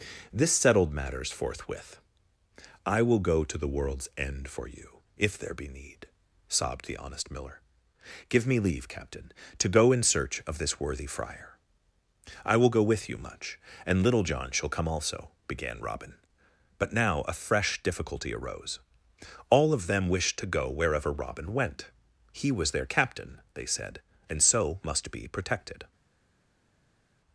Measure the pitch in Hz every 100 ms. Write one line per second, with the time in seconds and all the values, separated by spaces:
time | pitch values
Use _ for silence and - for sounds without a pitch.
0 | - - - 101 165 - 131 107 85 73
1 | 67 64 - - 64 - - - - -
2 | _ _ _ _ _ - - - - 104
3 | 120 113 90 80 76 73 73 69 69 67
4 | - - 69 67 67 - 60 - - -
5 | _ - 101 - - 82 71 67 69 -
6 | - _ _ _ _ - 64 62 - -
7 | 67 - - - 67 - _ _ _ _
8 | - - - 123 120 123 98 67 - -
9 | - - - - - - 98 107 120 127
10 | - - 64 - - 71 73 - 73 65
11 | 69 - 57 - - - _ _ _ _
12 | _ _ - - - 110 123 117 104 107
13 | - 57 - - - - - - - 92
14 | 107 120 82 67 65 - 73 - 82 80
15 | - - - _ - 65 65 55 55 53
16 | - - _ _ _ _ _ _ 101 113
17 | 110 73 - - - 107 95 - 92 -
18 | - - 64 55 62 - - - _ _
19 | _ _ - - - 131 156 139 87 101
20 | 92 92 - - 98 80 65 71 82 76
21 | 73 69 62 - 80 120 110 - - _
22 | _ _ _ - 143 113 78 71 65 -
23 | 131 - - 69 _ - 60 - 50 -
24 | _ _ - 78 - 117 76 95 78 73
25 | - 57 60 - - 123 - - - _
26 | _ _ _ _ _ _ _ _ _ _
27 | _ _ _